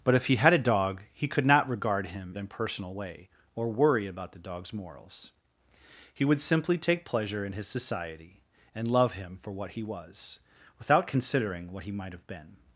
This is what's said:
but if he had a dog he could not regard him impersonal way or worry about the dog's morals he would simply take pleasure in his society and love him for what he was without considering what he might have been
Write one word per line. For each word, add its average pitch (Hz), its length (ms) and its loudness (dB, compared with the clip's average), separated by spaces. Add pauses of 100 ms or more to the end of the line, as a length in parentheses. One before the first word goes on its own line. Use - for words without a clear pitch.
but 127 120 6
if 123 120 2
he 131 100 4
had 147 160 8
a 175 40 4
dog 98 440 2 (120)
he - 140 -4
could 143 180 0
not 143 240 6
regard 101 380 -2
him 90 300 -10
impersonal 101 560 -6
way 95 360 -10 (260)
or 117 140 -2
worry 117 380 2
about 92 260 -10
the 95 60 -16
dog's 90 340 -10
morals 90 580 -12 (840)
he 135 120 0
would 147 160 4
simply 165 360 2
take 170 280 0
pleasure 104 400 -2
in 98 80 -6
his 101 140 -6
society 85 720 -6 (340)
and 113 140 -4
love 123 260 4
him 92 280 -10
for 107 100 -10
what 98 200 -8
he 113 120 -8
was 87 560 -12 (400)
without 165 280 4
considering 101 640 0
what 92 120 -10
he 98 80 -8
might 98 200 -6
have - 160 -16
been 90 300 -14 (180)